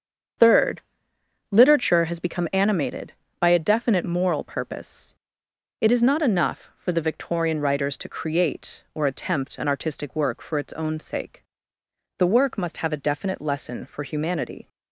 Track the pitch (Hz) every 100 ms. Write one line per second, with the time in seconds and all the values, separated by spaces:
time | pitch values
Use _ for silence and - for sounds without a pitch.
0 | _ _ _ _ 226 190 - 180 _ _
1 | _ _ _ _ _ 196 269 294 - 170
2 | 165 170 170 - 175 190 208 190 135 -
3 | - _ _ _ 175 175 160 226 - 190
4 | 175 175 185 151 - - - - - -
5 | - _ _ _ _ _ _ _ 220 240
6 | 240 302 285 185 139 - - _ - 165
7 | 156 - - 170 165 156 147 139 139 -
8 | - - 160 160 170 - - - _ 156
9 | 143 - - 160 131 - 147 139 156 -
10 | 147 156 139 117 - 147 143 - 156 156
11 | - 107 - - _ _ _ _ _ _
12 | _ _ 180 226 269 - 175 - 160 147
13 | 151 147 196 - 156 143 - 120 - -
14 | 143 151 156 175 127 139 - _ _